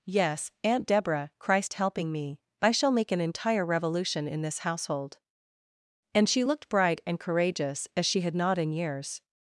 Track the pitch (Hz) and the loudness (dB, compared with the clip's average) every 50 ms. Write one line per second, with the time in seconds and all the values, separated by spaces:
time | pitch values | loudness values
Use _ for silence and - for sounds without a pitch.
0 | _ - 185 202 180 156 151 156 - - _ _ - 214 233 - - - 202 208 | _ 0 2 2 2 2 0 -4 -8 -12 _ _ 0 0 0 0 2 2 2 2
1 | 190 170 156 147 143 147 _ _ - - 190 196 196 - - - 196 196 _ 196 | 4 2 -2 -2 -4 -8 _ _ 0 2 2 2 0 -4 -4 -2 -2 -2 _ -2
2 | 165 160 156 151 147 143 139 _ _ _ _ _ - 220 233 - - 277 262 233 | -4 -4 -4 -4 -4 -6 -8 _ _ _ _ _ 2 2 4 4 2 2 2 2
3 | 214 - 190 175 170 165 170 - - 226 226 208 180 165 170 165 170 165 165 175 | 2 0 0 0 0 -2 -4 -2 -2 0 0 0 0 0 0 0 0 0 -2 -2
4 | 185 - - 160 147 151 151 156 156 156 - - - 170 165 165 - - 151 139 | -2 -2 -4 -4 -4 -4 -4 -4 -4 -4 -6 -4 -4 -4 -4 -4 -4 -4 -4 -4
5 | 139 139 - _ _ _ _ _ _ _ _ _ _ _ _ _ _ _ _ _ | -4 -8 -12 _ _ _ _ _ _ _ _ _ _ _ _ _ _ _ _ _
6 | _ _ _ 208 214 - - 254 247 254 302 294 - _ - 196 185 175 165 - | _ _ _ 4 4 4 4 2 2 2 0 -2 -4 _ 2 4 4 4 2 0
7 | _ - 170 165 - 185 165 170 175 180 175 - 147 139 139 - - - _ 180 | _ -6 -6 -4 -2 0 2 2 2 2 0 -2 -4 -4 -4 -6 -10 -6 _ -2
8 | 175 - - 196 175 175 160 175 175 185 190 180 160 156 156 165 175 156 139 139 | -2 0 0 0 0 0 0 0 0 2 0 0 0 -2 -2 -2 -4 -4 -4 -6
9 | 143 - - - _ _ _ _ | -8 -10 -12 -14 _ _ _ _